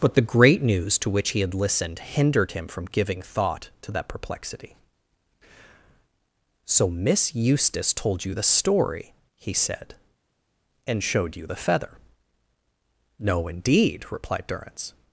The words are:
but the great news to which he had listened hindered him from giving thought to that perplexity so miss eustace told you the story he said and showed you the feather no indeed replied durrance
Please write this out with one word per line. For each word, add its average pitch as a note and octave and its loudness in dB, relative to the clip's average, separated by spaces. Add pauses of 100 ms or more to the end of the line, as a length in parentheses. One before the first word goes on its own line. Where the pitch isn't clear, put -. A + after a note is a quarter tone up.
but - 2
the A#2+ 4
great C3 8
news G2 2
to - -2
which G2 0
he G#2+ 0
had F#2 0
listened F2+ -2
hindered C#3+ 2
him E2 -8
from F2+ -10
giving F#2+ -2
thought F#2 -4 (140)
to - -10
that F#2 -6
perplexity - -12 (1900)
so - 2
miss F2+ 0
eustace A#2 0
told G2 -2
you F#2 -4
the G#2 -4
story - 0 (260)
he - -8
said - -6 (920)
and A2+ -2
showed F2 -2
you E2 -12
the F2 -6
feather - -2 (1200)
no F2+ 0
indeed A#2+ 0
replied - -6
durrance - -10 (180)